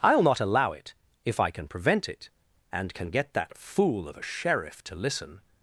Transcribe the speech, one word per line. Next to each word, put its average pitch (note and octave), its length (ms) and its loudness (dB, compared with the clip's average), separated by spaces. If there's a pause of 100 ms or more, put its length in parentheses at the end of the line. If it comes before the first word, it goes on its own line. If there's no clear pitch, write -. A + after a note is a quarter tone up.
"I'll B3 200 6
not C#3 180 4
allow G#2+ 300 2
it, - 240 -16 (300)
if A#2 140 -2
I E2+ 120 2
can D#2 160 -10
prevent C#3 420 0
it, - 220 -14 (400)
and F2+ 200 -4
can F2 200 -8
get C3 220 -2
that - 240 -4
fool A2+ 520 0
of D2 80 -14
a - 80 -10
sheriff G#2+ 640 -4
to - 100 -12
listen." F2 460 -6 (220)